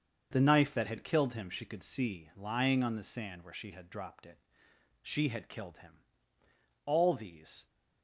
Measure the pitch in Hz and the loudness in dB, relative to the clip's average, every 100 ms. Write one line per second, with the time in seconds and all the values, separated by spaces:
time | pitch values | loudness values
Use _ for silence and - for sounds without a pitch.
0 | _ _ _ 131 139 151 139 - 104 110 | _ _ _ 4 8 8 6 0 -4 -6
1 | - 160 135 117 92 - 107 101 - - | 0 2 2 -2 -8 -10 -10 -10 -8 -2
2 | 123 90 80 98 101 117 135 131 123 110 | -2 -4 -14 -12 -4 0 2 4 2 -2
3 | 95 - 104 90 85 - 104 90 87 107 | -6 -8 -8 -12 -14 -12 -12 -12 -12 -10
4 | 95 - 87 85 _ _ _ _ _ _ | -10 -14 -20 -20 _ _ _ _ _ _
5 | - 151 147 110 98 - 92 82 85 80 | -6 0 0 -2 -8 -10 -10 -14 -20 -20
6 | _ _ _ _ _ _ _ _ - 156 | _ _ _ _ _ _ _ _ 0 4
7 | 175 127 98 80 80 - - _ _ _ | 4 2 -6 -14 -16 -16 -16 _ _ _